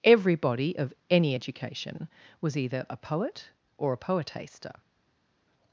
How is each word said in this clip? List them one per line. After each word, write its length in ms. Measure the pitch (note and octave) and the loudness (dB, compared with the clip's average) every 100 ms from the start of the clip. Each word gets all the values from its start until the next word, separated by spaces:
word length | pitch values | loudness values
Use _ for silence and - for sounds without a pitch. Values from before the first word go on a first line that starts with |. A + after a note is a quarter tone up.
Everybody 720 | A3 A#3 F#3+ E3 D3 A#2+ D3 F3+ | 8 6 6 2 2 0 -2 -2
of 160 | C3 - _ | -6 -6 _
any 240 | F3+ D#3 | 4 4
education 720 | B2+ - - B2+ C3+ - - D#3 _ - _ | 0 -6 -10 -10 -8 -10 -10 -14 _ -20 _
was 160 | D#3+ C#3 | -4 -2
either 300 | B2+ C3 - | -2 -4 -6
a 60 | |
poet 540 | B2 - D#3 C4 - - _ _ - | -12 -6 -4 -4 -8 -20 _ _ -6
or 160 | D3 | -4
a 40 | B2+ | -2
poetaster. 760 | - F#3 - - - - - - _ _ _ _ _ _ _ _ _ | -2 -2 -2 -10 -14 -14 -18 -18 _ _ _ _ _ _ _ _ _